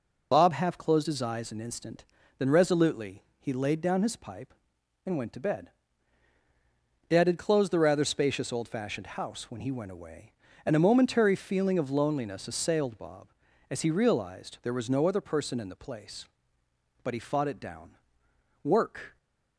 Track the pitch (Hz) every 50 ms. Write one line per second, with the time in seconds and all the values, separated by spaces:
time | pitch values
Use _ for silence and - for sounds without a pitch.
0 | _ _ _ _ _ _ 127 147 170 185 147 131 185 180 - - - - 160 156
1 | 151 165 151 123 127 117 117 117 117 - 113 107 113 120 - - - 110 - -
2 | - _ _ _ _ _ _ _ 135 131 143 170 185 - 185 170 165 160 107 110
3 | 107 98 95 104 _ _ _ _ _ 147 127 127 135 139 156 160 160 180 180 190
4 | 202 233 - - - - 95 101 131 _ _ _ _ _ _ _ _ _ _ _
5 | _ 190 185 143 120 104 - 120 143 208 175 98 90 - _ _ _ _ _ _
6 | _ _ _ _ _ _ _ _ _ _ _ _ _ _ _ _ _ _ _ _
7 | _ _ 165 170 175 180 175 170 - - 208 208 202 175 - 170 160 151 147 143
8 | 143 - - - 143 143 - - 120 - 127 120 117 - - 117 104 101 - 107
9 | 95 - - - 180 120 101 - - - 123 107 - 135 135 123 107 95 92 85
10 | 85 82 82 82 - - _ _ _ _ - - - - 151 151 165 196 240 262
11 | 254 247 - 240 220 202 190 - - - 202 190 196 190 185 180 147 131 139 143
12 | 147 151 151 139 117 101 95 95 - - - - - - 165 156 147 123 110 _
13 | 87 82 90 98 98 _ _ _ _ _ _ _ _ _ 143 - - 160 156 185
14 | 240 247 180 123 98 87 92 101 101 - - - _ 120 123 127 113 117 135 139
15 | 156 180 196 202 - - - 151 135 - 139 120 107 92 90 _ - - 123 107
16 | 101 - - - - _ _ _ _ _ _ _ _ _ _ _ _ _ _ _
17 | _ 131 117 117 - - - 143 143 147 120 95 - 95 85 82 82 85 - _
18 | _ _ _ _ _ _ _ _ _ _ _ _ _ 143 180 226 175 - - -
19 | - - _ _ _ _ _ _ _ _ _